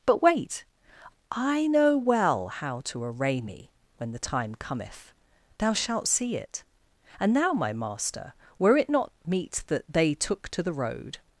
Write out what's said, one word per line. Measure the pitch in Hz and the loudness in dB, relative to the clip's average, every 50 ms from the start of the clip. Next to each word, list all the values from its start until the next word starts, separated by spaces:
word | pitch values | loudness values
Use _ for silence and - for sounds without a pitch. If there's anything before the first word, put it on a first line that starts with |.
| _ | _
But | - - - | 2 2 6
wait! | - 339 339 240 - - - - - _ _ _ _ _ - - - - _ _ _ _ | 6 4 4 4 -2 -6 -10 -12 -12 _ _ _ _ _ -20 -20 -20 -20 _ _ _ _
I | - 233 254 277 294 302 311 | -6 -4 -2 0 0 0 2
know | 311 302 302 294 294 294 | 4 4 6 6 6 4
well | 277 240 247 240 226 202 170 135 98 90 | 4 2 2 2 4 4 4 2 2 -2
how | 92 - - 151 143 123 120 - | -6 -8 -8 -6 -6 -6 -6 -8
to | - - 123 117 | -8 -8 -6 -6
array | 120 117 120 135 135 135 127 | -6 -4 -2 -2 0 0 -2
me | 113 104 90 - - - _ _ _ _ _ | -4 -8 -12 -14 -18 -20 _ _ _ _ _
when | _ 120 117 | _ -8 -8
the | 113 120 | -8 -8
time | - - - 127 117 107 110 | -6 -4 -2 -2 -2 -4 -8
cometh. | _ - - 139 120 98 - - - - - _ _ _ _ _ _ _ _ _ | _ -8 -8 -6 -6 -8 -10 -14 -20 -20 -20 _ _ _ _ _ _ _ _ _
Thou | - 214 220 220 | -2 0 0 0
shalt | - - - 233 220 - | 0 -2 -2 -4 -2 0
see | - - - 247 247 208 | 0 0 0 0 -2 -4
it! | 113 - _ - - - _ _ _ _ _ _ _ _ _ - - | -6 -6 _ -14 -14 -14 _ _ _ _ _ _ _ _ _ -8 0
And | 196 202 233 | 2 4 4
now, | 277 330 370 349 | 4 4 2 2
my | 208 135 107 | 0 0 -2
Master, | 110 113 113 107 104 101 - - - 101 - - - _ - - _ | -2 -4 -4 -6 -4 -4 -6 -6 -6 -8 -14 -14 -18 _ -20 -20 _
were | _ 185 202 254 | _ 4 6 6
it | 302 - - | 6 4 2
not | 294 277 - - _ _ _ | 2 0 0 -2 _ _ _
meet | 160 185 185 170 - - - - | -2 -2 -2 -2 -4 -8 -10 -4
that | - 156 135 - | -2 -2 -2 -2
they | - 143 165 165 156 143 | 0 2 4 4 4 2
took | _ - - 202 - - - | _ -2 -4 -4 -6 -6 -8
to | - - 170 | -6 -4 -4
the | 180 160 | -2 -2
road?" | 139 127 113 123 120 - 127 - - _ _ _ _ | -2 -4 -4 -4 -8 -10 -14 -14 -16 _ _ _ _